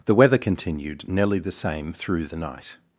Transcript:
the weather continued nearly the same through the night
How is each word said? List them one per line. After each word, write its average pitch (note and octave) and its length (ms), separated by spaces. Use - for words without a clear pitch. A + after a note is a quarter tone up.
the G#2+ 100
weather B2+ 240
continued D2+ 720
nearly G2 300
the F#2 120
same D#2 400
through E2 340
the D#2+ 120
night C#2+ 400